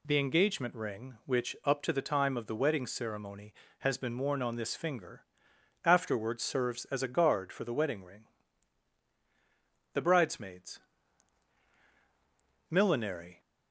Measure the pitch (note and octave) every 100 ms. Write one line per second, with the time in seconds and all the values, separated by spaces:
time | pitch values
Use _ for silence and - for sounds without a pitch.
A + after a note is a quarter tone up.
0 | C#3 C#3+ C#3 D#3 G3+ - B2 A#2 G#2+ G2
1 | C3 A#2 - B2 A#2+ - C#3+ D3 - C3+
2 | C3+ C#3+ C#3 B2+ A2 A2 C#3 D#3 B2+ -
3 | A#2 G#2+ G2+ G2+ G#2 - - _ C3+ C3
4 | B2 A#2+ C#3 C#3+ B2 A#2 A2 - E3 B2+
5 | F2+ B2 _ _ _ _ _ _ E3 F3
6 | - B2 A2 A#2+ - C3+ B2 A#2 - C3
7 | B2 B2+ E3 G#2 F#2 - A#2+ B2 D3+ G#2
8 | F2+ G2+ A2+ _ _ _ _ _ _ _
9 | _ _ _ _ _ _ _ _ _ C#3+
10 | C#3 F3+ D#3+ - G2 F2+ - - _ _
11 | _ _ _ _ _ _ _ _ _ _
12 | _ _ _ _ _ _ _ E3 G#3 C3+
13 | G#2+ F2+ F2 F2 _ _ _